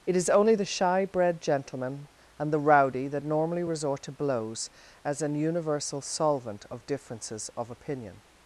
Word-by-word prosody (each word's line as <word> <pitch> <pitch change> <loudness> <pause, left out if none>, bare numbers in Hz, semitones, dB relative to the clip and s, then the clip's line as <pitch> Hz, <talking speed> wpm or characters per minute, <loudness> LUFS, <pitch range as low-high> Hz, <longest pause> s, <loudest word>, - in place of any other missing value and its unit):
It 185 - +1
is 180 -2 +3
only 215 +3 +7
the 205 -2 +1
shy 185 +1 +2
bred 180 -3 +1
gentleman 140 -1 -3 0.3
and 150 +1 -3
the 155 - +4
rowdy 140 -3 +6
that 145 0 -4
normally 160 +3 0
resort 155 -5 -2
to - - -10
blows 120 -6 -3 0.3
as 145 +1 -3
an 145 -1 -1
universal 150 -3 -1
solvent 130 -12 -1
of 125 -1 -13
differences 115 -5 -7
of 120 0 -6
opinion. 120 - -10
145 Hz, 165 wpm, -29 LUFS, 130-165 Hz, 0.3 s, only